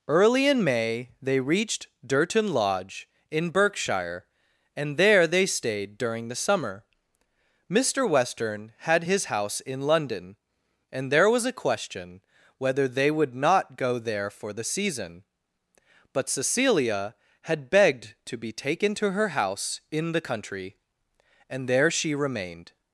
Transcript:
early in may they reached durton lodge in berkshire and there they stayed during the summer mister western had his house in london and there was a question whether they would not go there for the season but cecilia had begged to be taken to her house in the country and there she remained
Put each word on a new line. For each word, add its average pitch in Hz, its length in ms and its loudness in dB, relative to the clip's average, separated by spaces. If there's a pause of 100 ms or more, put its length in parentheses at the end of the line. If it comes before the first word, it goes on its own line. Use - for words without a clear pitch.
early 226 400 4
in 269 160 4
may 120 460 0 (120)
they 135 180 2
reached 170 480 -2 (180)
durton 170 480 0
lodge 98 540 0 (220)
in 165 200 -2
berkshire 113 760 -2 (500)
and 147 220 -4
there 185 300 6
they 185 180 2
stayed 104 520 -4
during 117 300 -4
the 123 80 -8
summer 127 500 -2 (840)
mister 262 360 2
western 113 720 0
had 165 260 0
his 190 220 0
house 104 340 -4
in 131 220 -8
london 117 540 -2 (560)
and 135 200 -6
there 175 180 6
was 240 160 0
a 254 60 -2
question 95 680 -6 (360)
whether 135 300 0
they 135 240 2
would 151 220 0
not 147 420 0
go 123 240 -2
there 104 300 -4
for 104 220 -12
the 110 120 -8
season 113 600 -6 (880)
but - 180 -2
cecilia 127 840 0 (280)
had 151 280 -4
begged 139 460 4 (100)
to 127 120 -10
be 113 140 -8
taken 175 440 -2
to 208 160 0
her 202 180 0
house 101 500 -4 (120)
in 160 200 -2
the 165 100 0
country 101 560 -8 (720)
and 131 200 -8
there 131 220 4
she 160 240 -2
remained 101 580 -6 (220)